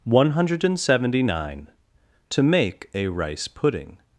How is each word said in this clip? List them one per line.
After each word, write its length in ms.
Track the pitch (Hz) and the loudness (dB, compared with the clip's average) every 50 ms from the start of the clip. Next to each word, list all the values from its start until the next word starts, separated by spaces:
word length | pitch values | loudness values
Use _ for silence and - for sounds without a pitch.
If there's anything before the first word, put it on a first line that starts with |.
| _ | _
One 280 | 117 117 127 139 156 | 6 6 6 6 4
hundred 480 | 143 165 175 165 170 165 185 185 185 175 | 2 0 0 0 0 -2 0 -2 -2 -2
seventy 580 | - - 131 123 127 123 123 131 127 117 85 | 2 2 2 2 2 0 0 0 0 0 -2
nine 320 | 80 76 73 71 73 73 - _ _ _ _ _ _ _ _ _ _ _ _ | -4 -6 -8 -10 -14 -16 -20 _ _ _ _ _ _ _ _ _ _ _ _
To 120 | - - 135 | 0 0 2
make 460 | 147 180 180 123 90 - _ - _ - | 4 4 2 2 0 -4 _ -18 _ -6
a 140 | 101 98 | -4 -4
Rice 420 | 95 87 87 82 76 76 - - - | -2 -2 -4 -4 -4 -6 -8 -10 -14
Pudding. 500 | _ - - 147 120 82 69 - - _ _ _ _ | _ -2 -2 -2 -2 -2 -10 -12 -20 _ _ _ _